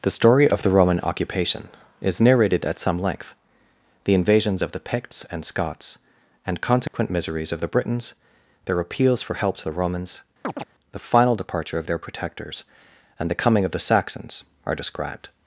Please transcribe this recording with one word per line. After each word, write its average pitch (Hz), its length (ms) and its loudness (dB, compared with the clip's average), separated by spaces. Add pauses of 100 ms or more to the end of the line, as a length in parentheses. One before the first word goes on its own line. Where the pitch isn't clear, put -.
The 98 60 0
story 127 400 6
of 90 140 0
the 98 80 4
Roman 90 300 6
occupation - 640 -4 (340)
is 95 180 -2
narrated 110 460 4
at 78 140 -4
some 87 200 -2
length, - 360 -6 (680)
the 101 100 4
invasions 98 480 4
of 82 100 -4
the - 80 -8
Picts - 460 -6
and 82 180 -10
Scots - 540 -6 (480)
and 90 160 -4
consequent 123 480 0
miseries 80 420 -4
of 80 80 -4
the 85 80 -2
Britons, 120 460 -2 (500)
their 87 160 -2
appeals 127 420 0
for - 120 -8
help 98 240 -2
to - 80 -16
the 80 140 -6
Romans, 90 440 -4 (680)
the - 80 -14
final 123 340 4
departure 85 460 -4
of 80 80 -8
their 82 100 -2
protectors, - 680 -10 (520)
and 85 140 -2
the - 100 -4
coming 110 240 4
of 87 60 -2
the 87 80 -4
Saxons - 640 0 (200)
are - 120 -2
described. - 540 -8 (160)